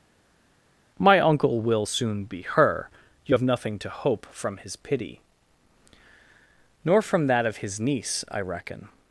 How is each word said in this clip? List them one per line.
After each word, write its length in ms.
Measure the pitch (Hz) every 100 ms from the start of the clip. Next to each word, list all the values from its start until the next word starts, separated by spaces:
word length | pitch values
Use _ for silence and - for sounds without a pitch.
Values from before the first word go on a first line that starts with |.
| _ _ _ _ _ _ _ _ _ -
"My 220 | 185 190
uncle 400 | 156 151 135 117
will 260 | 113 110 104
soon 380 | - 117 104
be 180 | 98 92 -
her! 360 | - 131 82 - - _ _ -
you 100 |
have 100 | 123
nothing 380 | 127 123 113 104
to 100 | 98
hope 380 | - 147 104 -
from 240 | - 110 95
his 200 | - -
pity." 440 | - 135 92 - _ _ _ _ _ _ _ _ - - _ _ _ _ _ _
"Nor 180 | 156 202
from 240 | - 185 139
that 200 | 120 117
of 100 | 104
his 240 | 107 101
niece, 440 | 117 135 - - -
I 100 | 104
reckon. 480 | 92 85 - - 101 _ _